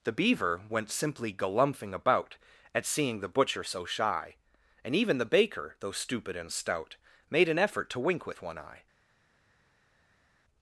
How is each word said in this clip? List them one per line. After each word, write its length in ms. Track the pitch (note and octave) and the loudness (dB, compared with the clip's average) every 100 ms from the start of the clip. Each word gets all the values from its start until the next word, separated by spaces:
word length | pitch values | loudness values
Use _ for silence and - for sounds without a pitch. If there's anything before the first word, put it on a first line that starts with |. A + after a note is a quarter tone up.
The 80 | - | -4
Beaver 520 | A2 G#3+ A3+ F#2 E2+ G#2+ | 0 2 4 2 -2 -2
went 220 | A2 G#2+ | -2 -2
simply 420 | - D3+ D3 A2+ | -2 -4 -2 -6
galumphing 600 | F#2 G2 G#2 C#3+ C3 G#2 | -2 0 4 4 2 -8
about, 440 | F2+ B2+ A2 - - - - - | -2 2 2 0 -16 -20 -20 -4
At 140 | A#2+ - | -4 -2
seeing 320 | - C#3 A2 | 0 0 -2
the 100 | F#2+ | 0
Butcher 340 | B2+ C3 G2 | 2 2 0
so 220 | F2 F#2+ | -6 -8
shy: 500 | F2 - A2 E2+ D#2 - _ _ _ _ | -6 0 0 0 -4 -16 _ _ _ _
And 120 | - | -2
even 240 | D#3 A3+ C#3 | 0 2 2
the 80 | A2+ | 4
Baker, 480 | F3 - - D#2 - | 4 4 0 -10 -8
though 120 | G2+ | -8
stupid 440 | - - A#2+ F#2+ | -6 -4 -4 -4
and 160 | F2 E2 | -8 -6
stout, 440 | - - F2 - - _ _ _ | -6 -2 -4 -4 -18 _ _ _
Made 180 | C#3 E3+ | 4 4
an 120 | D#3+ | 4
effort 300 | G#3 - - | 2 0 -4
to 80 | B2+ | -2
wink 260 | C#3+ E3 | 0 0
with 160 | - - | -4 -10
one 160 | F2 D#2+ | -10 -12
eye. 240 | D2 - _ _ _ _ _ _ _ _ _ _ _ _ _ _ _ _ _ _ | -14 -20 _ _ _ _ _ _ _ _ _ _ _ _ _ _ _ _ _ _